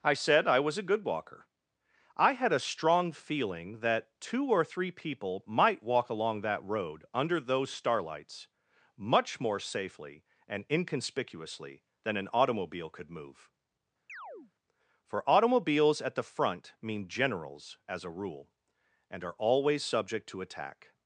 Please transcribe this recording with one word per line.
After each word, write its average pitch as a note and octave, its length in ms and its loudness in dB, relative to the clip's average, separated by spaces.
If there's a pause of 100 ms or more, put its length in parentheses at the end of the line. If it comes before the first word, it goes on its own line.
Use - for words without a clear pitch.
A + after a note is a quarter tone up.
I D3 120 4
said D#3 320 4
I C3 120 6
was D3 200 0
a F#3 100 -8
good G#3 140 2
walker. E2 420 -6 (720)
I G3+ 140 6
had B3 200 0
a D3 80 4
strong E3+ 520 2
feeling G#2+ 720 -6
that A2+ 280 0 (100)
two C4+ 260 -4
or G3 200 4
three F3+ 260 -4
people G2+ 560 -6
might F3 360 4
walk A#2+ 260 2
along A2 320 -2
that G2+ 240 -2
road F#2+ 480 -4
under E3 260 0
those C3 320 -2
starlights E2 800 -4 (480)
much D3+ 440 0
more G#2+ 200 0
safely D#2+ 640 -10 (240)
and G2+ 220 -8
inconspicuously A#2+ 1120 -6 (200)
than G#2+ 140 -4
an G2 160 -6
automobile G2 560 0
could D2+ 220 -16
move. D2 400 -16 (1500)
For - 240 -4
automobiles D#3 720 6
at C3 140 -4
the B2 100 -2
front G2 560 -2
mean G#2 280 -6
generals E2+ 800 -4
as F2+ 160 -6
a F2 60 -10
rule, E2 420 -8 (580)
and F#2 140 -10
are F2 160 -8
always C#3 420 2
subject A2 460 -4
to F#2 140 -10
attack. - 500 -12 (140)